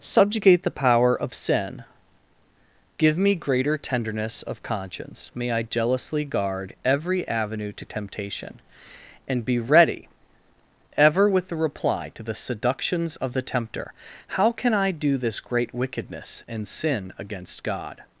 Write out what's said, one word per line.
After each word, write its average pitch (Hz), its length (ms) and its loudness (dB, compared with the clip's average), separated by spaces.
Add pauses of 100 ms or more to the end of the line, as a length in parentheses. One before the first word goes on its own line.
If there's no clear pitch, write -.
Subjugate 202 600 6
the 170 80 0
power 123 440 4
of 139 160 -4
sin. 120 520 -2 (1120)
Give 156 220 4
me 202 160 4
greater 143 420 0
tenderness 110 680 -4
of - 160 -8
conscience; - 720 -8
may 120 160 -2
I 117 100 0
jealously 123 640 0
guard 98 480 -2 (100)
every 160 440 0
avenue 107 460 -2
to - 120 -10
temptation, - 720 -8 (680)
and 123 180 -2
be 123 140 2
ready 127 500 4 (880)
ever 156 320 6
with 185 200 0
the 175 60 -4
reply 131 600 -2
to - 80 -12
the 110 100 -4
seductions 135 840 -2
of 127 160 -4
the 127 100 0
tempter, - 500 -4 (360)
"How 214 220 2
can 233 220 0
I 196 160 2
do 143 300 2
this 117 200 0
great 120 320 -2
wickedness - 760 -6
and 110 200 -4
sin 107 520 0
against 101 420 -8
God?" 87 400 -6 (180)